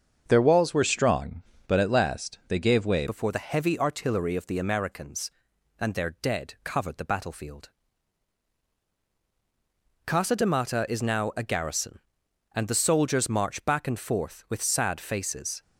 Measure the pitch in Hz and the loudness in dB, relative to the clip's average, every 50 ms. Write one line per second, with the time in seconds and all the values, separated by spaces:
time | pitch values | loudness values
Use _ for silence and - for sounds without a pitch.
0 | _ _ _ _ _ - 123 117 120 143 165 175 170 151 - 151 131 - - - | _ _ _ _ _ 6 6 8 8 8 6 6 4 4 2 2 2 2 2 2
1 | 139 127 90 67 69 71 - 87 - - _ - _ - 95 92 101 98 123 127 | 4 4 4 2 -2 -8 -12 -14 -18 -20 _ -20 _ 2 2 2 4 4 4 2
2 | 101 73 64 - - - - _ _ _ 95 90 82 113 120 117 98 104 98 80 | 2 2 -2 -6 -10 -12 -14 _ _ _ -4 0 4 4 4 6 6 4 4 4
3 | 71 - 110 - - 107 98 - - - - 156 151 175 165 - 131 147 - - | 2 -2 -4 -2 -4 -2 -2 -4 -6 -2 -2 0 0 0 0 0 -2 -2 -2 -2
4 | - 135 113 98 87 85 90 90 - - 90 90 90 98 107 107 98 90 _ - | -2 0 0 0 0 0 -2 -2 -2 -2 -2 -2 0 0 0 0 -2 -4 _ -10
5 | 76 71 - - - - _ _ _ _ _ _ _ _ _ _ 113 110 95 92 | -14 -10 -8 -8 -10 -10 _ _ _ _ _ _ _ _ _ _ -4 -2 0 -2
6 | 87 85 80 _ - 131 113 87 67 - - _ _ - - 139 - - 73 - | -2 -4 -4 _ -4 -4 -2 -4 -6 -10 -16 _ _ -4 -4 -4 -4 -4 -8 -10
7 | 82 - 101 92 - 85 78 - - 73 73 73 - - _ _ _ _ _ _ | -4 -4 -4 -4 -4 -10 -12 -12 -14 -14 -14 -16 -20 -20 _ _ _ _ _ _
8 | _ _ _ _ _ _ _ _ _ _ _ _ _ _ _ _ _ _ _ _ | _ _ _ _ _ _ _ _ _ _ _ _ _ _ _ _ _ _ _ _
9 | _ _ _ _ _ _ _ _ _ _ _ _ _ _ _ _ _ _ _ _ | _ _ _ _ _ _ _ _ _ _ _ _ _ _ _ _ _ _ _ _
10 | _ - 156 170 190 - 240 202 226 196 156 131 120 - 123 117 110 - 120 110 | _ -2 -2 -2 0 0 0 0 2 2 2 0 0 0 -2 -2 -2 -2 -2 -2
11 | 117 117 113 110 107 107 - 113 117 - 110 85 82 78 - - - - - - | 0 0 0 0 -2 -2 -4 -6 -4 -2 -2 -2 -2 -2 -4 -6 -6 -6 -12 -20
12 | _ _ _ _ _ _ _ _ _ _ _ 113 110 104 117 - - - 165 156 | _ _ _ _ _ _ _ _ _ _ _ -6 -4 -2 -2 0 2 2 4 2
13 | 151 135 139 131 123 - 113 107 101 - - - _ - 147 147 - 139 123 104 | 2 2 2 0 0 0 0 0 0 -2 -4 -4 _ -2 -2 -2 -2 -4 -6 -6
14 | - - 127 98 78 76 - - _ _ 117 - - - - - 123 98 87 - | -4 -4 -2 -2 -2 -6 -10 -20 _ _ -6 -4 -2 -2 -2 0 0 -2 -4 -6
15 | - - 110 101 92 - - 67 69 - - - _ _ _ | -6 -6 -6 -4 -4 -6 -8 -8 -8 -10 -10 -10 _ _ _